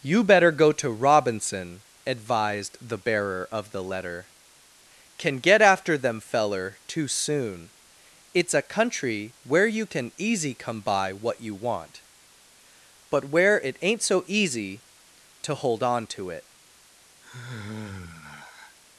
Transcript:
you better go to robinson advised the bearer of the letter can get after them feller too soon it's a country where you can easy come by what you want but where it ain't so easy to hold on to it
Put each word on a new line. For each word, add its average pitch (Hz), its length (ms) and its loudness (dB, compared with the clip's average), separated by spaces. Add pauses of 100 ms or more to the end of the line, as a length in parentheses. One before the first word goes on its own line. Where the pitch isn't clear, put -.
you 180 200 2
better 180 280 8
go 151 200 6
to 147 180 -2
robinson 110 920 2 (240)
advised 107 760 -2
the 117 160 -8
bearer 101 540 -2
of 107 180 -6
the 98 140 -8
letter 90 460 -8 (920)
can 143 180 -2
get 190 240 6
after 190 340 6
them 123 240 -2
feller 101 680 -4
too 156 200 -4
soon 110 640 -4 (640)
it's 175 220 0
a 143 80 2
country 123 800 -4
where 165 240 2
you 220 180 -4
can 123 320 -8
easy 170 380 -2
come 113 260 -10
by 98 320 -2
what 104 260 -6
you 110 140 -10
want 95 480 -6 (1080)
but 139 140 0
where 175 360 4
it 131 200 -6
ain't 208 200 0
so 180 240 2
easy 123 600 -2 (560)
to 147 140 -6
hold 120 280 -2
on 120 240 0
to 95 220 -10
it 80 200 -12 (2500)